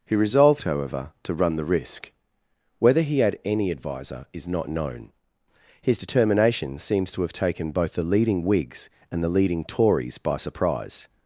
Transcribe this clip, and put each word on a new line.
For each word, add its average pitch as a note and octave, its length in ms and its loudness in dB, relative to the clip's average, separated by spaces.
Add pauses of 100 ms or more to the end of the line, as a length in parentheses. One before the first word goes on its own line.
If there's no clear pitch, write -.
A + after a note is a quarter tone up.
He A2 100 0
resolved, C3+ 480 4
however, C#2 480 -4 (120)
to F2+ 100 -4
run E2 220 2
the D#2 100 -4
risk. - 460 -4 (680)
Whether C3 220 4
he D3 180 0
had G#2 260 2
any G#2 260 0
adviser C2+ 640 -8
is D#2+ 140 -10
not F2 220 -4
known. C#2 420 -6 (680)
His A#2+ 180 0
determination G#2+ 800 2
seems F#2+ 340 -2
to - 80 -4
have F2 120 -2
taken E2+ 380 -2
both E2+ 220 -2
the E2+ 120 -2
leading G2+ 380 2
Whigs F2 460 -2 (220)
and E2+ 120 -2
the E2+ 60 0
leading F2 360 0
Tories D#2 540 0
by D2 180 -2
surprise. C2+ 720 -4 (200)